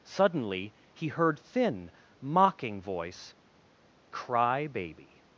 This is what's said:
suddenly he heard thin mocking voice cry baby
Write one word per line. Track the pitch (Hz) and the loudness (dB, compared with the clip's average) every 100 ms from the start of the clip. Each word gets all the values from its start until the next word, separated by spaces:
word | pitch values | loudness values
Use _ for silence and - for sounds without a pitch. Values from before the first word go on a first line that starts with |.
suddenly | - - 196 165 110 95 104 _ _ | -8 2 4 4 -2 -4 -6 _ _
he | - 156 | -8 -6
heard | 139 165 151 | 2 0 0
thin | - 254 233 101 87 - - _ | -6 -2 0 -2 -10 -18 -20 _
mocking | 131 170 196 - 120 101 | 0 4 4 2 -8 -6
voice | 98 90 85 - - - _ _ _ _ _ _ _ | -6 -6 -6 -10 -20 -20 _ _ _ _ _ _ _
cry | - - 120 120 131 151 | -12 0 4 4 2 -2
baby | 120 87 73 69 - _ | -4 -6 -10 -20 -20 _